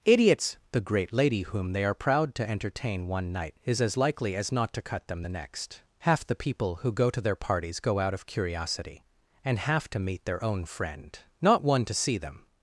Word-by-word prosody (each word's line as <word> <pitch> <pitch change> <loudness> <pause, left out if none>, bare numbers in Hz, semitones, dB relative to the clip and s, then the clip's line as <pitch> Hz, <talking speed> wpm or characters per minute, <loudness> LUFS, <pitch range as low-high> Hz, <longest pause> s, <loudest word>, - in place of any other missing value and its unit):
Idiots! 230 -1 +7
The - - +2
great 100 +1 -1
lady 115 -6 +4
whom 90 -2 -4
they 100 0 +1
are 100 - +3
proud 135 +4 +2
to 115 -2 -2
entertain 100 -2 -4
one 95 -1 -3
night 85 -4 -6
is 120 -1 +1
as 115 -3 +1
likely 130 -7 +1
as 100 -1 -2
not 115 -4 0
to - - -5
cut - - -7
them 85 -1 -6
the 85 - -7
next. 90 -5 -8 0.2
Half 165 -3 +3
the - - -1
people 95 - -3
who 120 +6 -1
go 120 +4 +3
to 125 - -3
their 105 -4 +1
parties 85 -2 -2
go 100 - +1
out 95 0 +1
of - - -9
curiosity, 85 -2 -4 0.4
and 125 -5 +1
half 150 +8 +1
to 110 - -4
meet 95 -2 -4
their 90 +2 -3
own 100 -6 -1
friend. - - -8 0.2
Not - - +7
one 135 -4 +4
to - - -5
see - - +2
them! - - -11
100 Hz, 220 wpm, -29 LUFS, 90-125 Hz, 0.4 s, Idiots